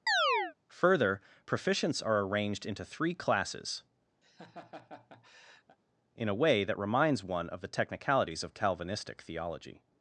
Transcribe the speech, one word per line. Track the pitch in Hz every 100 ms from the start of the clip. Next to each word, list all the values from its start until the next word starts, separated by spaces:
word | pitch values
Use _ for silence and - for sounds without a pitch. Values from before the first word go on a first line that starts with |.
| 906 762 587 453 370 - _
Further, | - 175 185 104 101 - -
proficients | - 120 - 196 180 135
are | - 107
arranged | 95 104 104 101
into | - 98
three | 90 - 165
classes, | 175 - 104 95 - - - _ _ _ _ _ _ 160 175 - 156 - 147 _ 135 - - - - _ - _ _ _
in | - 110
a |
way | 101 160 113
that | 98 98
reminds | 101 123 156 123
one | 92 87 85
of | 90
the | -
technicalities | - 110 92 - 135 85 80
of | 78
Calvinistic | - 104 87 87 90 - -
theology. | - 80 85 78 - 50 _ _